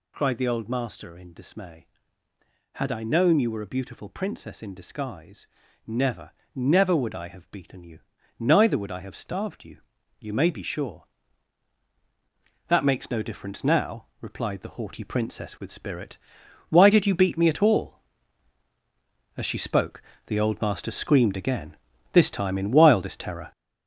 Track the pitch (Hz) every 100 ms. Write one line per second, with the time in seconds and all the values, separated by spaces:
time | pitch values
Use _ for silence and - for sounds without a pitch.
0 | _ - 139 120 123 117 104 123 117 -
1 | 95 87 90 85 - - 90 82 _ _
2 | _ _ _ _ _ _ _ - 135 113
3 | 113 160 185 160 120 110 104 127 127 -
4 | 101 - 196 180 110 - 107 92 - -
5 | 135 87 82 101 - _ _ _ - 113
6 | 135 90 76 _ _ 131 127 175 180 165
7 | 117 90 87 95 - 98 87 92 85 80
8 | _ _ _ _ 117 175 220 135 98 92
9 | 95 - - 185 208 - 85 - _ _
10 | _ _ 107 107 170 127 - - 127 80
11 | _ _ _ _ _ _ _ _ _ _
12 | _ _ _ _ _ _ _ 170 139 135
13 | - 117 110 101 101 98 131 160 76 113
14 | _ _ 110 - 113 98 95 - 107 -
15 | 107 127 113 - 92 - 98 - 107 87
16 | 101 - _ - - - _ 160 202 208
17 | 202 175 185 160 170 - 214 202 76 _
18 | _ _ _ _ _ _ _ _ _ _
19 | _ _ _ - 110 110 - 143 85 -
20 | - - _ 104 107 107 107 98 - -
21 | - 143 117 95 135 120 76 - _ _
22 | _ 175 - - 98 95 101 131 160 104
23 | 90 - - 85 80 _ _ _